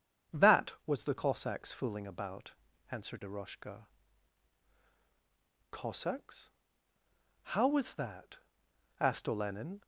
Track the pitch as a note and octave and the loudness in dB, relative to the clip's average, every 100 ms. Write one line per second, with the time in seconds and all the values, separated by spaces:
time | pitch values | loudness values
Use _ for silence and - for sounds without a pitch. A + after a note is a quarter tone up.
0 | _ _ _ D3 G3+ F3+ - - - C#3+ | _ _ _ 6 8 8 4 -10 -2 0
1 | - C3 C#3+ - A#2+ G2+ - - B2 G#2 | 0 2 2 2 -2 -4 -6 -4 -2 -2
2 | G2+ F2+ G2 G2 - - _ _ _ A#2 | -6 -6 -6 -6 -12 -20 _ _ _ -8
3 | G2 A#2 G2 G2+ F#2+ - - G2+ A2 _ | -6 -8 -6 -6 -6 -10 -12 -12 -16 _
4 | _ _ _ _ _ _ _ _ _ _ | _ _ _ _ _ _ _ _ _ _
5 | _ _ _ _ _ _ _ - A#2+ - | _ _ _ _ _ _ _ -6 -6 -2
6 | E3 C4+ - - - _ _ _ _ _ | -2 -4 -8 -18 -18 _ _ _ _ _
7 | _ _ _ _ - F#3+ C4 D4 - - | _ _ _ _ -4 2 4 4 0 -4
8 | A#2 F#2 - - _ _ _ _ _ _ | -6 -6 -16 -20 _ _ _ _ _ _
9 | C3+ - - G#2+ G#2 G2 C#3+ G3+ | 2 2 -2 0 -2 -4 -8 -10